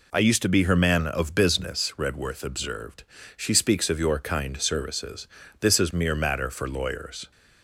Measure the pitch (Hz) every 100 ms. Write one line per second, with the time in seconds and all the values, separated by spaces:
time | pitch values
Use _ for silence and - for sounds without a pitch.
0 | _ 95 107 117 101 98 87 87 90 87
1 | 80 - 78 95 92 - - - - -
2 | 69 67 65 67 71 62 69 55 57 -
3 | - - - - - 104 - 95 - 80
4 | 80 76 - 80 69 67 - 78 - -
5 | - - - - - _ 107 101 87 85
6 | 82 76 76 67 65 - 67 67 65 62
7 | - - - _ _ _